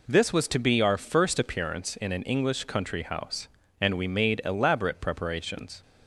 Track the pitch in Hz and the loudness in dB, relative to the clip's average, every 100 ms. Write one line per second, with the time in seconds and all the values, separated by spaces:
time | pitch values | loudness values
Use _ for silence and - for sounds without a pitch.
0 | - 151 233 170 - 131 123 120 104 98 | 4 4 4 0 0 0 2 4 4 2
1 | - 156 180 - - - 82 82 - - | 2 2 2 0 -2 -2 -4 -4 -8 -6
2 | 101 92 - 131 135 131 - 107 90 85 | -4 -4 -2 0 0 -2 -2 -2 -2 -6
3 | 80 82 - - - _ _ _ 98 92 | -4 -6 -6 -12 -12 _ _ _ 2 2
4 | 92 95 110 107 - 98 139 147 92 - | 0 2 2 2 -2 0 2 2 0 -2
5 | - 82 87 82 - - - - _ _ | -4 -4 -4 -4 -6 -10 -12 -16 _ _